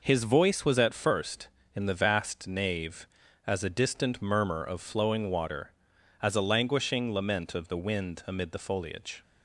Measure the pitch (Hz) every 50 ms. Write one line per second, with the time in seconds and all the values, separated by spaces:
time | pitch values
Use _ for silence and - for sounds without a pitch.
0 | - - 139 123 113 107 123 151 180 196 196 - - 151 131 123 120 110 - -
1 | - 165 113 85 76 - - - - - _ _ _ _ _ 101 101 98 92 87
2 | 101 104 104 107 - - - _ - 92 92 95 98 95 87 82 82 80 82 -
3 | - _ _ _ - - _ _ _ - 101 95 101 95 90 - 123 - - -
4 | 139 127 123 - 101 101 104 107 104 95 82 80 73 - 90 85 - - - 107
5 | 107 110 110 110 107 98 92 85 80 80 78 73 - - _ _ _ _ _ _
6 | _ _ _ _ - 104 101 110 98 98 107 113 123 123 143 131 - - 135 123
7 | 123 117 104 98 98 104 104 92 85 - - 87 80 - 90 87 87 104 107 101
8 | 95 90 85 - - - 95 92 90 82 - - - - 98 95 85 78 - -
9 | - - - - _ _ _ _